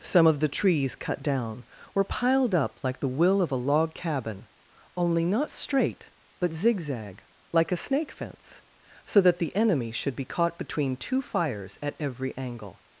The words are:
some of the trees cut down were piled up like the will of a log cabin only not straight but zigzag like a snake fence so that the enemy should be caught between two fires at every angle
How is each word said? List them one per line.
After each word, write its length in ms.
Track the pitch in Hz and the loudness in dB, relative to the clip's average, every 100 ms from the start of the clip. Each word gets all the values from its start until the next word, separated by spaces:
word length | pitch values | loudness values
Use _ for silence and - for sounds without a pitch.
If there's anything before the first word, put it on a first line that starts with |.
some 240 | - 180 | 4 6
of 140 | 165 147 | 6 4
the 80 | 147 | -2
trees 480 | - 196 160 135 | 2 2 2 0
cut 260 | - - 139 | -4 -6 -4
down 420 | 151 135 117 110 - - - | 0 0 -2 -6 -14 -20 -6
were 100 | 196 | -2
piled 520 | 196 - 247 269 247 | -2 0 2 2 2
up 240 | 180 117 - | 2 0 -2
like 160 | 131 127 | -4 -2
the 80 | 135 | -2
will 340 | 131 175 196 | 2 4 4
of 100 | 160 | 2
a 40 | |
log 380 | 127 127 147 160 | 0 2 2 2
cabin 540 | - 175 143 113 98 123 _ _ - - - | -2 -2 -2 -4 -8 -14 _ _ -20 -12 -2
only 260 | 175 165 | 0 2
not 260 | 170 208 302 | 2 0 -2
straight 600 | - - 269 151 - - _ _ _ | -6 -2 0 0 -2 -20 _ _ _
but 140 | 175 | -4
zigzag 720 | 160 214 208 147 120 104 98 - _ _ | 2 2 2 -2 -4 -6 -12 -20 _ _
like 180 | 170 165 | 2 2
a 60 | 180 | -2
snake 340 | - 269 320 | -2 -2 -2
fence 520 | - 110 - - - - _ - - | -8 -10 -10 -16 -18 -20 _ -20 -20
so 160 | - - | 2 6
that 160 | 175 175 | 6 4
the 180 | 160 | -2
enemy 360 | 196 226 151 117 | 2 2 2 0
should 240 | 110 139 | -2 -4
be 100 | 120 | -4
caught 320 | 127 - 170 - | -6 0 -2 -2
between 400 | 139 - 135 127 | -6 -2 -2 -2
two 240 | - 262 | -2 -4
fires 560 | - 196 160 104 95 - | -2 -2 -2 -4 -8 -6
at 120 | 143 - | -8 -4
every 360 | 147 123 131 | -6 -4 -6
angle 460 | - 131 120 104 90 _ _ | -4 -6 -6 -10 -14 _ _